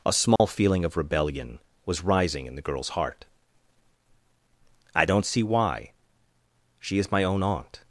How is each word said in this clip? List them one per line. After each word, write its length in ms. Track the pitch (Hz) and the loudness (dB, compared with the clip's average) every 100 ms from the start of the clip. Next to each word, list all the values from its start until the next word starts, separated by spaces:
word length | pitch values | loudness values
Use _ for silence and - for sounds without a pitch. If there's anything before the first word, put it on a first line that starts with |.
A 100 | - | 0
small 340 | - - 110 107 | 0 2 4 4
feeling 360 | - 101 92 | 4 2 2
of 140 | 85 85 | 0 -2
rebellion 640 | 78 80 76 69 60 58 _ _ | -2 0 0 -4 -10 -14 _ _
was 180 | - 85 | -6 -4
rising 440 | 87 95 90 73 64 | 0 2 2 -4 -10
in 80 | |
the 120 | 65 76 | -8 -6
girl's 300 | 69 67 - | -6 -6 -4
heart. 280 | 71 - - _ _ _ _ _ _ _ _ _ _ _ _ _ _ _ _ | -4 -6 -20 _ _ _ _ _ _ _ _ _ _ _ _ _ _ _ _
"I 100 | - | 0
don't 220 | 85 98 - | 4 2 2
see 160 | 123 | -2
why. 480 | 110 113 101 57 - _ _ _ _ _ _ _ _ _ | 0 0 0 -4 -12 _ _ _ _ _ _ _ _ _
She 180 | - 98 | -2 -2
is 140 | 98 | 2
my 120 | 98 | 0
own 200 | 92 98 | 2 0
aunt." 360 | 95 82 - - _ | 0 -2 -6 -20 _